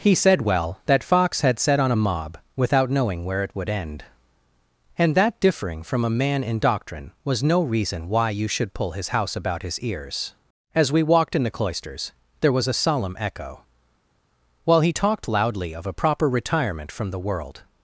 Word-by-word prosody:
He 205 -2 +6
said 190 +1 +5
well, 95 -4 -1
that 135 -3 +4
'Fox 180 0 +3
had 125 -6 +3
set 140 -1 +3
on 130 -2 +3
a - - +3
mob, 85 -7 -2 0.2
without 130 0 +2
knowing 120 -11 0
where 95 +2 -2
it 100 - -8
would 95 -1 -5
end; 80 -9 -5 0.9
and 170 -2 +4
that 205 +7 +3
differing 95 - 0
from 120 +8 -2
a 115 - 0
man 135 +4 0
in 115 -2 -3
doctrine - - -2
was 135 -2 -1
no 170 +4 +4
reason 100 - -2
why 115 +1 +2
you 105 +1 -3
should 105 -1 -2
pull - - -4
his - - -5
house - - -1
about - - -4
his - - -5
ears'. - - -5 0.4
As 155 -4 +3
we 160 +1 +4
walked 165 -1 +4
in - - +2
the 115 - -1
cloisters, - - -5 0.3
there 150 - +4
was 130 -1 +1
a 130 - 0
solemn 120 - 0
echo, - - -7 1.0
while 165 0 +6
he 170 +2 +3
talked 205 - -1
loudly 105 -6 -1
of 85 +4 -11
a 95 - -4
proper 155 -1 +1
retirement 120 - -2
from 100 -4 -6
the 95 - -6
world. 90 -7 -6
120 Hz, 195 wpm, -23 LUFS, 95-150 Hz, 1.0 s, He